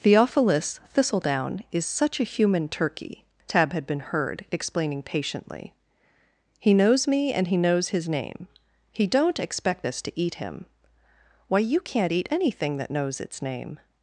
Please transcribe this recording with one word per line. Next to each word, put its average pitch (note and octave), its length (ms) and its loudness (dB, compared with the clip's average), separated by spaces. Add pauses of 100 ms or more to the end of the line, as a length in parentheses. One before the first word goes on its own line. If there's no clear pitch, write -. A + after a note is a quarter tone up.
"Theophilus G#3+ 760 4 (100)
Thistledown D3+ 800 0
is E3+ 140 -2
such - 340 -2
a C4+ 40 0
human G3 460 2
turkey," - 540 -6 (240)
Tab D#3+ 240 2
had D#3+ 140 -4
been C#3+ 140 -4
heard - 520 -4
explaining D3+ 520 -4
patiently; - 720 -6 (840)
"he G#3 140 4
knows G#3 340 4
me C#4 240 0
and F#3 180 0
he F#3+ 80 2
knows F3 320 2
his E3+ 200 -2
name. D#3 380 -6 (440)
He G#3+ 140 0
don't C#4+ 340 2
expect - 480 -4
us B2+ 180 -4
to - 120 -8
eat E3+ 200 -2
him... D#2 320 -10 (840)
why, F#3+ 100 2
you A#3 220 0
can't F3+ 320 0
eat F3+ 180 0
anything A3 460 0
that C3+ 140 -6
knows C#3 280 -2
its - 220 -10
name." B2+ 360 -6 (260)